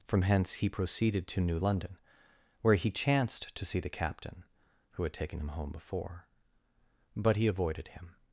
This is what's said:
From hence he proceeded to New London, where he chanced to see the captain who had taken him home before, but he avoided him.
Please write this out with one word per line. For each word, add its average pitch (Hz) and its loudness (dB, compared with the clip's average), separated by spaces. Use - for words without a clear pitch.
From 98 4
hence 95 4
he 101 -2
proceeded 98 0
to - -2
New 82 2
London, 95 0
where 110 6
he 101 2
chanced - 0
to - -8
see - 0
the 85 -4
captain - -6
who 87 -4
had 82 -2
taken 76 -6
him 73 -4
home 73 -6
before, 87 -8
but 107 4
he 110 4
avoided 87 0
him. - -16